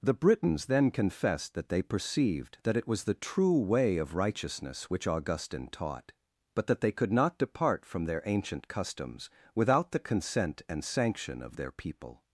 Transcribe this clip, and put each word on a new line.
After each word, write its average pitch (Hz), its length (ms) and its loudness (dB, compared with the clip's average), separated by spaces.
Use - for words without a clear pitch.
The 131 120 4
Britons 160 500 4
then 135 240 4
confessed 95 640 0
that - 160 -6
they 90 140 2
perceived 95 800 -2
that 110 140 0
it 120 120 -2
was 110 160 -2
the 104 100 0
true 185 440 2
way 110 400 4
of 78 160 -2
righteousness 87 720 -4
which 90 180 -2
Augustine 80 640 -4
taught; 73 440 -8
but - 140 -2
that 120 120 2
they 107 120 2
could 101 200 0
not 135 260 2
depart 135 460 0
from 85 220 -4
their 82 180 -2
ancient 98 420 -2
customs - 600 -8
without 127 380 2
the 165 60 -2
consent 95 720 -2
and 78 140 -4
sanction 101 580 -2
of 60 140 -14
their 67 140 -6
people. 62 540 -14